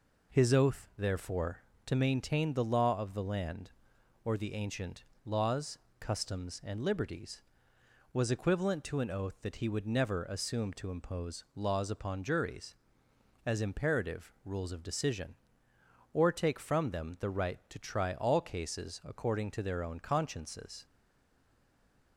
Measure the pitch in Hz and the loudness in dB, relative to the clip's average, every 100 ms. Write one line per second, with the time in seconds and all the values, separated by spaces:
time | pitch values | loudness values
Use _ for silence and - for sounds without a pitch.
0 | _ _ _ - 123 135 139 - - - | _ _ _ 6 8 8 6 4 -14 -2
1 | 101 92 - 92 82 85 _ _ - 131 | 0 0 0 0 0 -2 _ _ 0 2
2 | 131 131 - 151 156 131 113 120 120 98 | 4 2 2 0 2 2 2 4 4 4
3 | 101 101 95 104 85 90 90 - _ _ | -2 -2 0 0 0 -4 -10 -18 _ _
4 | _ _ 117 110 104 107 101 - 90 90 | _ _ -2 0 -2 -2 -4 -4 -6 -8
5 | - _ - 107 110 131 147 - _ _ | -18 _ -2 2 2 2 -4 -12 _ _
6 | - 107 - 92 90 - 101 101 151 202 | -4 -2 -2 -4 -4 -8 -6 -2 0 0
7 | 101 87 104 - _ _ _ _ _ - | -2 -4 -12 -16 _ _ _ _ _ -20
8 | _ 127 117 123 - 180 190 170 - 143 | _ 0 2 2 4 4 2 0 -2 -2
9 | 120 95 95 - 104 - 113 104 104 120 | 0 -2 -4 -4 -8 -2 0 0 0 2
10 | 120 92 - 98 - 120 104 - 98 90 | 2 0 -2 -4 -2 -2 -2 -4 -6 -6
11 | - 90 87 - - - 101 98 101 107 | -4 -4 -4 -8 -14 -4 2 2 0 -2
12 | 101 95 92 165 98 - - - _ _ | -4 -4 0 0 0 -6 -14 -18 _ _
13 | _ _ _ _ - 110 104 - 147 143 | _ _ _ _ -2 0 0 0 2 2
14 | 85 85 - _ 95 98 92 87 87 - | 0 -6 -10 _ -6 -4 -4 -6 -6 -2
15 | 143 104 85 - _ _ _ _ _ - | 0 -2 -6 -12 _ _ _ _ _ -20
16 | - - 170 - 160 - - 151 147 87 | -4 4 4 4 0 0 0 0 2 -2
17 | 80 90 104 95 90 - _ - - 107 | -6 -4 -2 0 0 -2 _ -14 -4 0
18 | 92 - 117 160 - 92 80 - 90 - | 0 0 2 2 2 -4 -4 -6 -8 -10
19 | - - 120 107 107 - 98 90 85 82 | -12 -4 0 0 -2 -2 -2 -2 -2 -6
20 | - 151 156 87 78 - - - - _ | -2 0 0 -6 -10 -12 -12 -16 -18 _
21 | _ _ _ _ _ _ _ _ _ _ | _ _ _ _ _ _ _ _ _ _
22 | _ | _